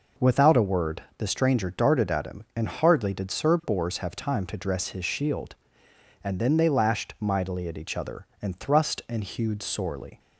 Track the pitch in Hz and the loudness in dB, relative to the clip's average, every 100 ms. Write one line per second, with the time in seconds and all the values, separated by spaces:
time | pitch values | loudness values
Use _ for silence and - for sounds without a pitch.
0 | _ _ 131 131 147 139 98 92 80 80 | _ _ 2 6 6 6 4 2 0 -4
1 | - _ 104 - 131 127 90 - 123 147 | -12 _ -6 0 2 2 0 2 2 4
2 | 92 78 73 - - - 110 - 165 156 | 2 0 -4 -12 -10 -4 -4 2 4 4
3 | 101 92 95 - 156 165 - 98 87 - | 2 -2 -6 -2 0 0 0 0 -2 -4
4 | 87 - - 127 90 104 95 90 - 95 | -6 -6 -4 -2 -4 -4 -2 -2 -4 -6
5 | 90 - 147 98 65 - _ _ _ _ | -6 -2 -2 -2 -6 -16 _ _ _ _
6 | _ _ 98 92 117 160 165 135 110 113 | _ _ -6 0 2 4 4 4 2 0
7 | - - 104 98 92 90 87 82 80 - | -6 -4 0 0 0 -4 -4 -6 -6 -6
8 | 76 55 - _ - 90 - 147 151 - | -6 -10 -16 _ -8 -6 2 2 2 -6
9 | - 117 98 - 113 107 - - 90 71 | -6 -6 -6 -4 -4 -4 -6 -4 -4 -6
10 | - - _ | -10 -16 _